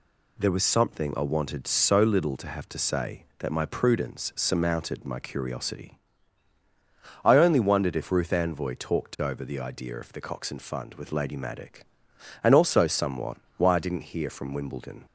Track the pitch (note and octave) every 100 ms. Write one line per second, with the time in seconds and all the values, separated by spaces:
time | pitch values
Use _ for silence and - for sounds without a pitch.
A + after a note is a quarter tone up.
0 | _ _ _ - G2+ F#2 - A#2 A#2+ -
1 | D2 A#1+ D2 D2+ D2 D2+ - - - G2+
2 | A2 G2+ D#2 C2+ D2+ D2+ - - - C#2
3 | A1+ - _ _ - D#2+ D#2 - B2 A#2
4 | A#1+ - - - - E2+ E2+ E2 D#2+ -
5 | C#2 C2 - - B1+ B1 - - - _
6 | _ _ _ _ _ _ _ _ _ _
7 | - - G#2+ C3 F3 D3 G2 G2+ F#2 D#2+
8 | - F#2 E2 F2+ E2+ D2 C2+ B1+ - E2
9 | - - D2 C2 C2 C#2 B1+ B1+ B1 A#1
10 | - D2+ - - - C#2 - C#2+ A#1 A#1
11 | C#2+ D2+ C#2+ C#2 B1 A1+ - - - _
12 | _ _ - - A2+ C#3 F3 - E2 -
13 | C#2+ C2 A1+ A#1 _ - F2+ F2 F2 F2
14 | - F2 C#2+ - C#2 C#2+ C#2 B1+ - G#1
15 | C2+